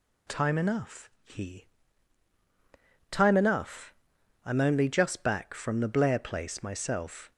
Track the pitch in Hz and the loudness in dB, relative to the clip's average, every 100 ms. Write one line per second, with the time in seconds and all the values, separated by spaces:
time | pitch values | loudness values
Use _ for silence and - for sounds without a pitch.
0 | _ _ - - 147 156 180 226 123 - | _ _ -14 -2 0 0 0 -2 -6 -16
1 | - _ _ - 92 92 _ _ _ _ | -20 _ _ -10 -10 -10 _ _ _ _
2 | _ _ _ _ _ _ _ _ _ _ | _ _ _ _ _ _ _ _ _ _
3 | _ - 202 190 208 160 - - - _ | _ 4 6 6 4 0 -4 -14 -20 _
4 | _ _ _ _ 117 127 139 143 139 180 | _ _ _ _ -4 0 2 2 2 2
5 | 180 - 120 98 - - - 113 117 139 | 0 0 -2 -2 -6 -8 -4 0 0 2
6 | 139 123 - 90 85 - 101 98 - 104 | 2 2 -2 -6 -6 -8 -8 -8 -4 -4
7 | 82 - - | -6 -14 -20